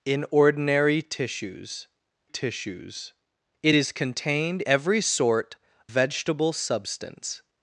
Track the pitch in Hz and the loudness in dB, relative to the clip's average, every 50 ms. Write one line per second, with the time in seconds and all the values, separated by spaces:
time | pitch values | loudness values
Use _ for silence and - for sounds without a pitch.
0 | _ 135 139 143 147 - - 147 147 147 147 147 143 143 143 143 147 147 147 160 | _ 0 0 0 0 4 6 8 8 8 6 4 0 2 4 4 4 4 2 2
1 | 151 _ - - 127 - - - 110 95 - - - - - - - _ _ _ | -2 _ -6 -4 -4 -4 -4 -8 -8 -10 -10 -12 -14 -14 -14 -14 -16 _ _ _
2 | _ _ _ _ _ _ - - - 120 - - - 104 90 - - 92 98 - | _ _ _ _ _ _ -10 -6 -6 -6 -6 -6 -8 -8 -10 -10 -12 -14 -14 -14
3 | - - _ _ _ _ _ _ _ _ _ _ - 156 156 147 139 - - - | -14 -16 _ _ _ _ _ _ _ _ _ _ 2 4 4 4 2 0 -4 -4
4 | 143 127 123 - - 151 143 147 156 170 180 190 - 123 135 139 143 175 214 226 | -4 -4 -4 -4 -4 -2 -2 -2 -2 -4 -4 -4 2 2 2 2 4 0 0 0
5 | - - - - 139 117 113 113 - _ - _ _ _ _ _ _ - 113 127 | 0 -2 0 2 2 4 4 2 -2 _ -14 _ _ _ _ _ _ -2 0 0
6 | 131 139 143 - - - 160 143 156 160 151 - - - 127 107 101 - - - | 2 2 0 -4 -2 -2 0 0 0 -2 0 -4 -4 -2 -4 -4 -4 -8 -10 -10
7 | - 85 - - - - - - _ _ _ _ | -12 -14 -14 -14 -12 -12 -12 -12 _ _ _ _